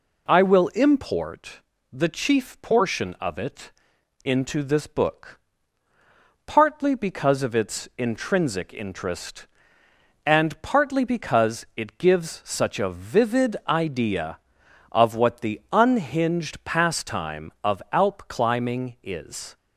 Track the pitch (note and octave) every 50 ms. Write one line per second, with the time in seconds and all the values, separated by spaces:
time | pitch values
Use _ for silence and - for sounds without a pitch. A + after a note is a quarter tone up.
0 | _ _ _ _ _ - D3+ F3+ F#3+ F#3+ G3+ F#3 F3+ G#3 - G#3 C4+ D4 D4 C4+
1 | - - G2+ E2+ D#2 D#2 - - - - - - _ _ _ _ _ _ - C3
2 | D#3+ E3 - - - - C#4+ C4+ B3+ - - _ - - A3+ A#3 F#3+ E3+ - -
3 | G2+ F#2 F2 _ F2+ F2+ D#2+ F#2 G2+ C#3+ _ - - - _ _ _ _ _ _
4 | _ _ _ _ _ C3 C3 C3 C3+ - - D3+ C#3+ C3 D3 D3+ - - _ C3+
5 | G#2 D#2+ - _ - - - _ _ _ _ _ _ _ _ _ _ _ _ _
6 | _ _ _ _ _ _ _ _ _ - - D4+ D4+ D4+ D4 _ C#4 C#4+ C#4 A#3
7 | - F#3+ - - - C#3 C#3 C3 C#3 A#2+ A2 A2+ G#2+ - - - - - _ -
8 | B2 A#2 A2 - - - G3+ F#3 E3+ C3+ G2 F#2 E2+ - - - G#2+ F#2+ F2+ -
9 | - F#2 F2 - - - - - - _ _ _ _ _ _ _ _ _ _ _
10 | _ _ _ _ _ D3 D#3 D#3 D#3+ D#3+ D3 _ - - - C#4 D4 C4+ C#4 C4+
11 | B3+ - B3 G#3 - - C3 A2+ A2+ A2 A2+ - - _ _ - A2 G#2+ _ _
12 | E3 F3+ F#3 F3+ E3 D#3+ - - _ - - - B2+ G#2+ - - G#2 F#2+ F2+ F2
13 | F#2 G#2 B2+ G3+ B3 G#3+ A3+ C4 C4 B3 G3+ - _ - D3+ E3 E3 D#3+ C3+ B2
14 | A#2 A2 F#2+ E2+ D#2+ D#2 D2+ _ _ _ _ _ _ _ _ _ _ _ - A2
15 | A#2 A2 A2 A2+ A#2+ A#2+ - _ - A2 G#2+ - _ _ - G#3 A#3 B3+ B3+ A#3
16 | D#3+ A#2 - E3 E3 E3 F3 E3+ D#3+ - - - _ - - E3 E3+ E3+ D3+ -
17 | - - - F#2+ D#2+ D#2 D#2 D#2 D#2 E2 _ _ - G#2 G2+ - - _ - E3
18 | G3 G3+ F#3+ - - _ - - A#2+ A2+ A#2+ B2 B2 B2 A#2+ B2+ B2+ B2+ A#2 _
19 | _ F#2+ F#2 D#2 - - - - - - - _ _ _ _